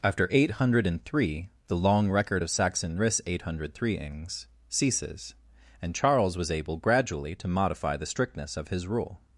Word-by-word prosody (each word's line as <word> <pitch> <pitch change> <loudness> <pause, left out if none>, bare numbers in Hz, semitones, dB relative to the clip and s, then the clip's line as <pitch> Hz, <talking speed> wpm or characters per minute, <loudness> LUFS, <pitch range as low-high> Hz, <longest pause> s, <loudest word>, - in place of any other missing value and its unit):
After 95 -2 +2
eight 140 +2 +4
hundred 120 -4 +4 0.2
three 80 +5 -1 0.2
the 85 - 0
long 100 +2 +4
record 100 -2 +1
of 85 -1 -3
Saxon 90 -1 0
ris 110 +1 +3
eight 90 0 -3
hundred 80 -3 -7
three 110 -4 -1
ings 75 -2 -9 0.2
ceases, - - -1 0.4
and 85 -1 -6
Charles 130 -10 +3
was 90 -1 -3
able 80 0 -3
gradually 95 - +1
to 90 - -11
modify 95 +1 0
the - - -7
strictness - - -3
of 80 -1 -7
his 90 -1 -5
rule. 110 -5 -4
90 Hz, 175 wpm, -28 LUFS, 80-105 Hz, 0.4 s, eight